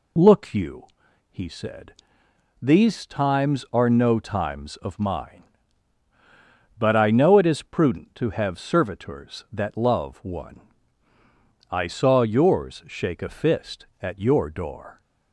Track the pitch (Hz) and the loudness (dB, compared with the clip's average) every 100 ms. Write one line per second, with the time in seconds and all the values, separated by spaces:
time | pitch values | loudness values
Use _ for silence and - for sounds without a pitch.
0 | _ 160 196 202 - 107 78 64 - _ | _ 6 6 6 2 -6 -6 -10 -20 _
1 | _ _ _ - 87 - - - - _ | _ _ _ -12 -12 -10 -14 -14 -20 _
2 | _ _ _ _ _ _ 117 165 226 - | _ _ _ _ _ _ 4 4 4 0
3 | - - 139 139 139 139 - 120 120 120 | -12 -4 -2 0 0 -2 -2 0 4 4
4 | 123 113 - 101 78 71 73 - 101 - | 4 0 -2 -6 -4 -8 -14 -12 -12 -6
5 | 101 85 - - _ _ _ _ _ _ | -4 -4 -8 -20 _ _ _ _ _ _
6 | _ _ _ _ _ _ _ - 107 110 | _ _ _ _ _ _ _ -2 2 2
7 | 107 113 156 202 170 147 - - 151 85 | 4 4 6 6 4 -2 -6 0 0 0
8 | - - 120 104 101 85 - 170 117 82 | -10 -8 -6 -4 -6 -6 -2 0 0 -6
9 | - 71 73 - _ 101 104 - 120 107 | -14 -16 -16 -20 _ -8 -6 -2 -2 -2
10 | 71 - 98 85 - - _ _ _ _ | -4 -12 -12 -12 -12 -20 _ _ _ _
11 | _ _ _ _ _ _ _ 90 87 - | _ _ _ _ _ _ _ -6 -6 -2
12 | 131 131 113 113 180 113 65 - - - | 2 2 2 2 2 0 -4 -16 -20 -8
13 | 98 85 90 - 151 - - - - _ | -8 -8 -12 -4 -2 -2 -6 -20 -20 _
14 | 92 98 107 143 78 78 80 65 - - | -12 -4 0 0 -2 -8 -10 -10 -18 -20
15 | _ _ _ | _ _ _